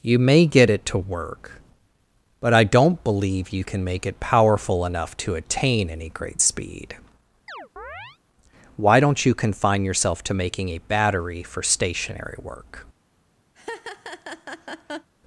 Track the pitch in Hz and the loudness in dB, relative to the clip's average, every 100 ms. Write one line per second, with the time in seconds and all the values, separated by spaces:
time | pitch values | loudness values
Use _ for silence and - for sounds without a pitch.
0 | 113 120 127 151 165 139 117 101 - 101 | 2 2 6 6 6 6 6 4 -2 -4
1 | 92 87 78 - - - _ _ _ _ | -4 -8 -8 -12 -18 -20 _ _ _ _
2 | _ _ _ _ 120 113 107 123 156 175 | _ _ _ _ 4 4 6 6 6 2
3 | 120 101 101 95 92 95 95 98 90 92 | -2 -2 -2 -4 -4 -6 -6 -6 -4 -4
4 | 98 - - 123 110 104 - 90 87 85 | -6 -8 0 4 6 4 0 -2 -2 -4
5 | 82 - - 82 - - 135 117 90 80 | -6 -8 -6 -6 -6 -2 0 0 -2 -6
6 | 82 - - - - - 50 50 - - | -12 -10 -10 -2 -2 -2 -10 -12 -16 -18
7 | - _ _ _ - - - - 494 679 | -20 _ _ _ -20 -18 -18 -16 -16 -16
8 | 932 1077 _ _ _ _ - - 104 120 | -18 _ _ _ _ _ -18 0 4 6
9 | 143 139 135 117 113 98 104 101 95 92 | 4 2 0 0 -2 0 0 0 0 -2
10 | 98 85 - 98 90 - 92 85 - 104 | -2 -4 -6 -4 -4 -4 -8 -8 -4 0
11 | 107 98 87 85 - - - - 92 85 | 0 0 -6 -10 -12 -8 -4 -2 -2 -4
12 | - - - - - - - - - _ | -8 -10 -14 -14 -16 -16 -18 -20 -20 _
13 | _ _ _ _ _ _ - 453 453 415 | _ _ _ _ _ _ -14 -14 -14 -16
14 | 339 349 - 330 - 330 - - _ 302 | -18 -16 -16 -16 -16 -18 -16 -18 _ -14
15 | _ _ | _ _